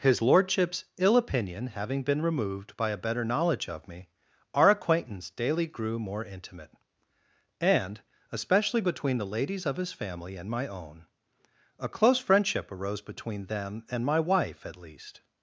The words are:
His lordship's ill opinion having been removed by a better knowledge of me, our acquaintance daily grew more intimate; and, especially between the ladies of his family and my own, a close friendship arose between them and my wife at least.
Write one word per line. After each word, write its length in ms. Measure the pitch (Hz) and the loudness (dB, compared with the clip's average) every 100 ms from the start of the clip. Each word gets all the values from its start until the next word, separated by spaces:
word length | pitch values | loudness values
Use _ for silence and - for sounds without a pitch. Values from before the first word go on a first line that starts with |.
His 180 | 135 123 | 4 4
lordship's 640 | 117 170 185 - 180 - - - | 6 6 4 0 0 -2 -12 0
ill 180 | 185 | 4
opinion 640 | 240 233 131 98 87 120 104 | 4 2 -2 -2 -6 -6 -4
having 240 | 104 139 | -4 -2
been 220 | 131 143 | 0 0
removed 500 | 165 160 101 98 98 - | 0 0 -2 -4 -8 -4
by 140 | 110 | -2
a 140 | 104 | 0
better 200 | 113 117 | -2 -2
knowledge 440 | 113 127 170 127 - | 0 2 2 0 -4
of 200 | 80 - | -8 -10
me, 180 | 87 92 _ _ _ _ | -14 -14 _ _ _ _
our 160 | 139 170 | 4 6
acquaintance 580 | 208 - 165 123 95 - | 6 4 2 2 -10 -10
daily 380 | - 120 165 165 | -2 0 0 -2
grew 320 | - 110 117 | -2 -2 -2
more 240 | 104 104 | -4 -6
intimate; 480 | 104 95 - 87 76 _ _ _ _ _ _ _ _ _ | -6 -10 -12 -14 -16 _ _ _ _ _ _ _ _ _
and, 420 | 175 156 92 107 _ _ _ | 2 2 0 -10 _ _ _
especially 500 | - - 196 208 233 | -10 2 2 2 0
between 360 | 185 156 139 123 | 0 -2 -2 0
the 100 | 98 | -2
ladies 400 | 107 143 196 151 | -2 -2 -2 -4
of 80 | |
his 160 | 139 180 | -4 -6
family 460 | - 101 87 87 95 | -6 -6 -6 -8 -8
and 120 | 95 | -4
my 200 | 120 135 | -4 -4
own, 380 | 95 78 80 85 _ _ _ _ _ _ _ | -8 -10 -14 -20 _ _ _ _ _ _ _
a 80 | 131 | -8
close 320 | - 233 254 | 4 4 4
friendship 500 | - 196 196 98 - | 4 4 4 -2 -4
arose 300 | 95 98 104 | -4 -2 -2
between 460 | - 101 117 104 95 | -6 -10 -6 -6 -4
them 380 | 104 98 107 - | -4 -4 -8 -6
and 140 | 120 | -2
my 160 | 123 160 | 0 0
wife 440 | 160 190 101 76 | 2 0 0 -6
at 120 | 90 82 | -12 -12
least. 420 | 85 76 - - _ _ | -16 -16 -20 -20 _ _